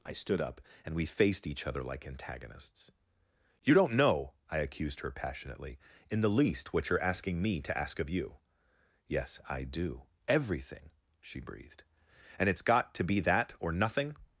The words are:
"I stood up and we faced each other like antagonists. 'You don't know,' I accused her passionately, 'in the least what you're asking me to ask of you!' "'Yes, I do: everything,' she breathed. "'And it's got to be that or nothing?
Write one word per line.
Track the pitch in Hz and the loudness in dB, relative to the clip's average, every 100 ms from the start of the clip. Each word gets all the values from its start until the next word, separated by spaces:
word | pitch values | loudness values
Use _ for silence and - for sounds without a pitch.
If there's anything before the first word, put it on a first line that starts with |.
"I | - | -6
stood | 67 - 92 | -6 0 0
up | 67 - - - | 0 -6 -18 -14
and | - | -6
we | 80 | -2
faced | 80 - 101 95 78 | -2 4 4 4 -2
each | 71 73 | -6 -4
other | 67 | -4
like | 64 65 - | -6 -8 -10
antagonists. | 67 - 62 57 - - - - _ _ _ _ _ _ _ | -12 -10 -12 -12 -14 -14 -14 -18 _ _ _ _ _ _ _
'You | - | 6
don't | 165 170 | 8 8
know,' | 120 139 78 65 _ _ | 6 6 4 -2 _ _
I | 80 | -2
accused | 71 - 76 - | -2 -2 -6 -4
her | - | -8
passionately, | - 69 69 69 - 69 - - - _ | -6 -8 -8 -12 -10 -12 -14 -20 -20 _
'in | 110 | 2
the | 107 | 4
least | 107 143 - - | 4 2 0 -2
what | 87 - | -2 0
you're | 87 | 0
asking | 90 92 95 85 | 2 0 -2 -2
me | 107 85 | 0 -2
to | - - | -4 -4
ask | 71 - | -4 -4
of | 76 | -2
you!' | 90 67 - _ _ _ _ _ _ _ | -2 -4 -10 _ _ _ _ _ _ _
"'Yes, | 69 65 - - | -4 -2 -8 -6
I | 67 | -8
do: | 65 80 87 64 - _ - | -6 -4 -4 -6 -14 _ 2
everything,' | 147 123 76 - 52 - _ _ _ | 2 2 -4 -6 -16 -16 _ _ _
she | - - | -12 -10
breathed. | - 50 - - _ _ _ - - - | -10 -14 -16 -20 _ _ _ -20 -20 0
"'And | 98 | 2
it's | 87 | 2
got | - 117 - | 4 4 4
to | - | -2
be | 87 101 | 0 2
that | 85 95 123 - | 4 2 0 -4
or | 82 | -4
nothing? | 82 110 143 143 151 - _ | 0 0 0 -4 -8 -20 _